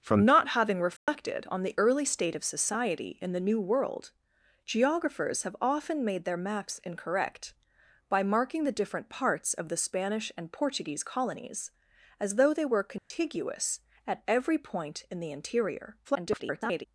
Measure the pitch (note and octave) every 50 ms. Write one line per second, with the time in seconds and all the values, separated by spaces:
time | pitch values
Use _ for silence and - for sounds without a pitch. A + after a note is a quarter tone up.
0 | _ - A3 G#2 G#3 A#3+ C#4+ D#4+ - - - A#3+ A3 G#3+ G3 F3+ F3 F3 - -
1 | _ - D4 - - - - - - - - F#3 F#3 F#3+ - - G#3 A#3 C4 -
2 | - - - - F#3+ E3 - D#3+ - - - D3+ - - - A3+ B3 A3 D#3+ -
3 | A#2 F#2 - _ - F3+ F3+ F3+ F3+ G3+ A3 A3+ G3 F3 A3 C4+ A#3+ - - -
4 | - - _ _ _ _ _ _ _ _ _ _ _ - - A3 B3 C#4 D#4+ E4+
5 | E4+ D4+ - - D3+ - - - - F#3 G3+ - - B3+ C#4+ D4+ - - E4 D4+
6 | B3 G#3+ F#3+ F3+ E3+ F3+ F3+ F3 F3+ G3 G#3+ G#3 G3 - - - - F#3 E3+ -
7 | - E3 E3+ F#3+ D#3 - - - - - - _ _ _ _ _ _ _ _ _
8 | _ _ G3 G3 G3 G3 G#3 A3+ C4 C4 - D#4+ D4+ C4+ - - G3+ - - E3+
9 | - _ - - C4+ A#3 D#3+ - - - - - E3+ E3 E3+ E3 - - - F#3
10 | F#3+ G3 G#3+ A3 A3 - - - E3+ D#3+ - - D4+ C#4 C4+ - - D#3 C#3+ -
11 | - - - B3+ C4 G#3+ - - - - - - - - _ _ _ _ _ _
12 | - - - _ G#3 G3 G3+ A3+ C4+ D4 D4+ - D#4 C4 A#3 G3+ - - - -
13 | _ _ - - E4+ - - F#3+ - - - - - - - - _ _ _ _
14 | _ - G3 - _ - A3 B3 B3+ - D#4+ D4 - - - F3+ D#3+ D3 D#3 -
15 | - _ F#3+ F3 E3+ D#3 C#3+ C#3+ D#3 - - A#3 A3 F3+ C#3 - - - - _
16 | _ - C#4 - F3 F3 C4 - - B2+ C#3+ - - A#3 F#3 D#3 - _